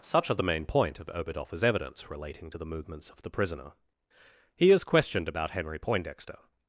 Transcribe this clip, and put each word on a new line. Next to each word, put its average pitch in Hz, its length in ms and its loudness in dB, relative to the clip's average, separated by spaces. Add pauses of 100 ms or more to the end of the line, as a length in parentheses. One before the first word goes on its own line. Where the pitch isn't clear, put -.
Such - 280 2
are 120 60 2
the 95 80 0
main 80 220 0
point 117 340 0
of - 80 -12
Oberdoffer's 82 560 -6
evidence 90 460 0
relating 76 400 -10
to 82 80 -12
the 80 80 -8
movements 78 440 -10
of - 120 -20
the 87 80 -10
prisoner. 80 440 -4 (800)
He 185 160 8
is 190 120 8
questioned 107 440 2
about 80 240 -4
Henry 78 260 -6
Poindexter. 87 600 -4 (300)